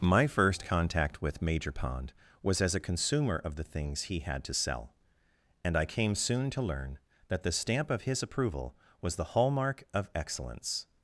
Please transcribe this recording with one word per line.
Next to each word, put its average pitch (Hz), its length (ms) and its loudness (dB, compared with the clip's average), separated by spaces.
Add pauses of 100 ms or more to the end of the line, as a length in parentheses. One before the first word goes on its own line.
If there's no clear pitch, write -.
My 92 220 6
first 98 400 2
contact 85 560 2
with 76 220 -2
Major 80 280 0
Pond 65 400 -4 (300)
was 95 180 2
as 92 140 4
a 95 60 0
consumer 113 560 0
of 78 200 -4
the 78 80 -6
things 73 460 -4
he 87 120 -2
had 69 240 -4
to - 80 -6
sell, 60 420 -4 (680)
and 85 140 2
I 78 80 6
came 107 300 2
soon 123 380 0
to 135 100 -2
learn 67 360 -4 (300)
that 92 140 -2
the 90 100 0
stamp 131 380 0
of 120 120 0
his 131 200 -2
approval 78 560 -2 (240)
was 87 140 -2
the - 200 -4
hallmark 135 560 2
of 98 240 0
excellence. - 680 -6 (180)